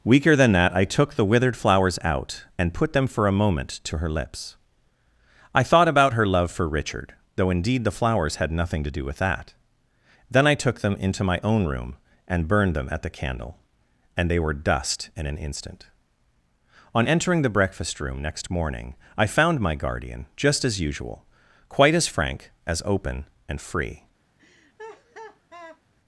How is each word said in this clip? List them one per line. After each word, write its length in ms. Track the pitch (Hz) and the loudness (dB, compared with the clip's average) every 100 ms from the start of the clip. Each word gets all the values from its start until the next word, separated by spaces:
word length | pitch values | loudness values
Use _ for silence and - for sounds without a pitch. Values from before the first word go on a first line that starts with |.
Weaker 320 | 104 139 160 | 6 6 6
than 160 | 147 127 | 6 6
that, 220 | 92 90 | 6 4
I 80 | 90 | 2
took 300 | 98 - 143 | 2 2 0
the 120 | - | 2
withered 300 | 98 120 127 | 2 4 2
flowers 440 | 117 110 95 92 - | 0 2 4 2 0
out 400 | 85 69 - - - - | -2 -4 -6 -14 -14 -2
and 160 | 87 | -2
put 200 | - - | 0 0
them 120 | 139 | 0
for 220 | 131 - 101 | 0 0 2
a 100 | 98 | 2
moment 440 | 104 78 65 - | 2 0 -4 -12
to 160 | - 80 | -8 -6
her 100 | 85 | -4
lips. 460 | 78 64 - - - _ _ _ _ _ _ _ _ _ | -4 -6 -12 -16 -18 _ _ _ _ _ _ _ _ _
I 80 | 131 | 0
thought 260 | 127 165 170 | 4 6 6
about 260 | 143 139 | 4 4
her 120 | 117 | 4
love 240 | 104 90 87 | 2 4 2
for 180 | - 82 | -2 -2
Richard, 460 | 73 - 58 69 - _ | -2 -4 -10 -12 -20 _
though, 160 | - 92 | -2 2
indeed, 320 | 87 95 127 | 2 0 0
the 80 | 104 | -2
flowers 460 | - 117 110 78 - | 0 0 0 -2 -2
had 140 | 78 | -2
nothing 320 | 82 85 80 | -2 -2 -2
to 80 | 73 | -4
do 140 | 69 | -6
with 120 | 67 73 | -8 -4
that. 360 | 95 62 - _ _ _ _ _ _ _ _ | -4 -4 -10 _ _ _ _ _ _ _ _
Then 180 | 127 147 | 2 4
I 80 | |
took 260 | 147 131 - | 2 0 0
them 140 | 104 101 | -2 0
into 240 | 95 - | -2 0
my 160 | 98 90 | 0 0
own 220 | 104 110 | 0 0
room 320 | 82 64 60 69 _ _ - | 0 -4 -8 -14 _ _ -4
and 200 | 87 80 | -2 2
burned 260 | 104 98 | 2 2
them 160 | 76 67 | 0 -4
at 120 | 76 | -6
the 80 | - | -8
candle, 460 | - 71 62 60 - _ _ _ _ _ - | -8 -8 -6 -10 -16 _ _ _ _ _ -2
and 140 | 85 | 0
they 80 | 85 | 2
were 140 | 78 | 0
dust 580 | 73 85 71 - - - | -2 0 -2 -2 -8 -10
in 120 | - 73 | -8 -8
an 100 | 73 | -6
instant. 480 | 76 69 - 92 - _ _ _ _ _ _ _ _ _ _ | -8 -10 -14 -18 -20 _ _ _ _ _ _ _ _ _ _
On 120 | 117 | 0
entering 360 | 117 165 180 170 | 2 2 2 2
the 80 | 131 | 2
breakfast 500 | 104 95 - 82 - | 2 0 0 -10 -6
room 220 | 71 65 | -8 -6
next 280 | 76 - - | -8 -8 -6
morning, 460 | 87 78 58 58 - - - | -2 -2 -4 -12 -16 -12 -2
I 100 | 107 | 0
found 320 | - 165 156 | 2 0 0
my 160 | 92 | -2
guardian 520 | 73 69 60 62 58 64 - | -2 -4 -6 -10 -14 -16 -2
just 260 | 143 147 | 0 2
as 160 | 131 98 | -2 -2
usual, 460 | 76 73 60 52 _ _ _ _ _ | -4 -4 -10 -14 _ _ _ _ _
quite 260 | - 143 | 4 4
as 100 | 156 | 4
frank, 460 | - - 67 69 - _ - | 0 -2 -2 -4 -12 _ -6
as 160 | 82 | -4
open, 400 | - 98 67 64 65 _ - | -2 -2 -4 -8 -10 _ -10
and 100 | 71 | -10
free. 480 | - - 60 - _ _ _ _ _ _ _ _ 440 - _ 392 427 _ _ 339 330 311 _ _ | -6 -6 -6 -10 _ _ _ _ _ _ _ _ -18 -18 _ -20 -20 _ _ -20 -20 -20 _ _